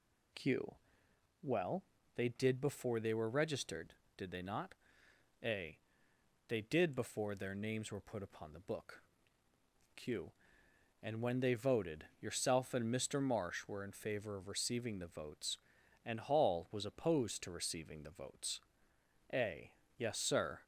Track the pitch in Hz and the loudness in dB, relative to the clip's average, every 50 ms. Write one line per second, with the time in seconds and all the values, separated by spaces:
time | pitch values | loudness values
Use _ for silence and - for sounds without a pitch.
0 | _ _ _ _ _ _ _ - - 139 123 - - - - - _ _ _ _ | _ _ _ _ _ _ _ -2 2 2 2 2 0 -6 -10 -16 _ _ _ _
1 | _ _ _ _ _ _ _ _ - 143 120 101 90 95 143 196 - _ _ _ | _ _ _ _ _ _ _ _ -2 0 0 0 2 0 -2 -4 -4 _ _ _
2 | _ _ _ - 120 123 120 - 131 131 131 127 127 117 - - - 127 117 113 | _ _ _ 0 0 0 2 4 4 4 4 4 0 -2 -2 0 -2 0 0 2
3 | 107 113 110 113 113 113 117 143 160 160 147 123 - - - 80 85 - - _ | 2 2 2 2 0 0 2 2 2 2 0 -4 -4 -4 -6 -8 -8 -10 -16 _
4 | _ _ _ - 101 92 87 90 90 92 104 131 175 196 - _ _ - - - | _ _ _ -10 -8 -6 -6 -6 -4 -4 -4 -4 -6 -8 -12 _ _ -20 -20 -20
5 | - - - _ _ _ _ _ - 117 107 98 87 78 69 - _ _ _ _ | -20 -20 -20 _ _ _ _ _ -2 0 0 0 -2 -8 -10 -16 _ _ _ _
6 | _ _ _ _ _ _ _ _ _ - 120 110 104 - 151 165 180 165 131 123 | _ _ _ _ _ _ _ _ _ -2 0 0 0 4 6 6 6 6 4 -2
7 | 113 - - 110 107 104 104 95 98 95 98 101 104 110 110 110 107 - 107 98 | -2 -2 -2 -2 -2 -2 -2 -4 -4 -4 -2 -2 -2 -2 -2 -2 -2 -4 -6 -8
8 | - - - 104 98 - - - - 78 76 85 101 - 110 82 - - - - | -8 -6 -6 -6 -6 -8 -10 -12 -12 -12 -12 -12 -4 -4 -4 -4 -4 -12 -18 -18
9 | - _ _ _ _ _ _ _ _ _ _ _ _ _ _ _ _ _ _ - | -20 _ _ _ _ _ _ _ _ _ _ _ _ _ _ _ _ _ _ -8
10 | - 131 117 95 80 78 _ _ - - - - - - _ _ _ _ _ _ | -4 -2 -2 -2 -2 -6 _ _ -20 -20 -20 -20 -20 -20 _ _ _ _ _ _
11 | - 110 110 113 117 120 123 127 131 127 123 110 117 135 127 113 95 82 78 78 | -6 -6 -4 0 0 2 2 4 4 4 2 4 4 4 4 4 4 0 -6 -8
12 | - - - _ - 107 - - - 139 127 131 127 - - 127 117 113 120 127 | -10 -16 -14 _ -6 -4 -2 0 4 6 4 4 4 2 -2 0 2 2 2 2
13 | - - - 143 139 135 123 107 90 85 - - - - 104 101 98 98 - - | 0 0 0 2 2 4 2 2 2 0 -4 -4 -4 -4 -6 -6 -6 -8 -10 -4
14 | - 110 104 104 101 107 101 98 90 98 98 - - - 120 120 120 120 104 95 | -2 -2 -2 -2 -2 -4 -6 -6 -6 -4 -4 -2 0 0 0 0 0 -2 -2 -2
15 | 90 85 - 85 76 76 76 _ - - - - _ - - - - - - - | -6 -6 -6 -8 -8 -8 -8 _ -4 -4 -4 -6 _ -20 -20 -20 -20 -20 -20 -10
16 | _ 120 113 110 - - 139 156 143 104 87 85 85 - - 104 101 104 - - | _ -4 -4 -4 0 2 4 6 6 6 4 2 -2 -4 -6 -4 -4 -6 -8 0
17 | - 165 165 147 120 101 - - - 98 87 82 - - - 85 76 - 80 78 | 2 4 4 4 4 2 -2 -6 -6 -6 -6 -4 -4 -2 -2 -4 -6 -8 -10 -10
18 | 73 73 85 - 67 64 - - - - - - - _ _ _ - _ _ _ | -10 -12 -10 -10 -10 -12 -10 -6 -6 -4 -4 -6 -8 _ _ _ -20 _ _ _
19 | _ _ _ _ _ - - 135 120 101 78 65 - - - _ _ _ _ - | _ _ _ _ _ -2 2 2 2 2 0 -6 -12 -16 -20 _ _ _ _ -2
20 | 117 110 - - - - 147 120 92 71 - - - | -2 -2 0 0 0 2 4 4 2 2 -2 -6 -10